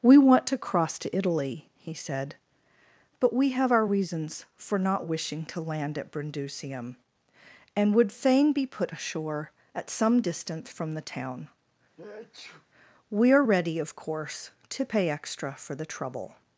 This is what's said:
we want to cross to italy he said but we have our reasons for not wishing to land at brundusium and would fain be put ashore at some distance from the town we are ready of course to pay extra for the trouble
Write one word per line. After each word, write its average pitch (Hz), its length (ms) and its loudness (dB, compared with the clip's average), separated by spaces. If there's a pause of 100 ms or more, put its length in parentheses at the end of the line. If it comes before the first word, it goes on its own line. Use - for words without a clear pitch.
we 262 140 12
want 262 300 8
to 262 100 -2
cross - 420 -2
to - 160 -6
italy 160 520 -2 (120)
he - 140 -12
said 139 420 -8 (840)
but 240 140 4
we 269 180 2
have 254 200 0
our 226 140 4
reasons 180 640 -2 (100)
for - 220 -4
not 190 280 -2
wishing 160 400 -6
to - 140 -10
land 151 380 -6
at - 120 -10
brundusium 139 880 -10 (800)
and 208 180 2
would 226 180 4
fain 269 400 4
be 269 140 0
put - 260 -6
ashore 156 600 -6 (220)
at - 160 -10
some 233 320 2
distance 165 480 -6
from 160 240 -8
the 156 80 -8
town 131 480 -10 (1600)
we 226 200 4
are 277 120 6
ready 180 380 2
of 151 160 -6
course - 560 -10 (180)
to - 160 -4
pay 196 240 0
extra 147 480 -8
for - 180 -10
the 151 100 -8
trouble 127 540 -10 (180)